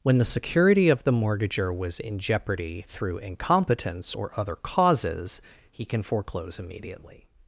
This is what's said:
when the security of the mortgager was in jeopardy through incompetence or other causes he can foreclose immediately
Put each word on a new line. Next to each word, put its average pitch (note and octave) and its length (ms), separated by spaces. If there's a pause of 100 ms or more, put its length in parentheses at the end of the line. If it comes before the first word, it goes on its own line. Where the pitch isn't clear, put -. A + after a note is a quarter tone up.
when B2+ 140
the A#2+ 80
security F#3 640
of C3+ 140
the C#3 80
mortgager G#2+ 640
was F2+ 240
in G#2+ 200
jeopardy F2+ 680
through F#2+ 320
incompetence G2+ 960
or G#2 240
other G2 180
causes F#2 840 (300)
he - 140
can A2 180
foreclose F#2+ 560
immediately - 680 (180)